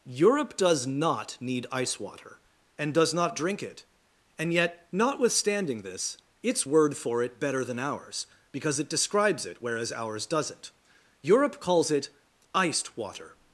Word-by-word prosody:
Europe 170 - +3
does 165 -9 +4
not 145 +5 -1
need 125 -1 -4
ice 130 -1 -1
water, - - -14 0.4
and 150 0 -3
does 160 -1 +5
not 175 0 +1
drink 180 +8 -2
it; - - -12 0.5
and 160 +2 -2
yet, 170 0 +1
notwithstanding 205 - +2
this, 95 -1 -5 0.2
its 250 +4 +1
word 150 0 +4
for 120 0 -2
it 120 0 -6
better 135 -3 -1
than 125 -1 -6
ours, 145 +2 -5 0.2
because 150 +1 -1
it 155 -1 -3
describes 205 +4 +2
it, - - -11
whereas 115 -1 -3
ours 110 -2 -6
doesn't. 155 +3 -3 0.5
Europe 285 +1 +4
calls 165 -4 +3
it 140 -2 0 0.4
"iced" - - +1
water. - - -10
155 Hz, 150 wpm, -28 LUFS, 130-175 Hz, 0.5 s, does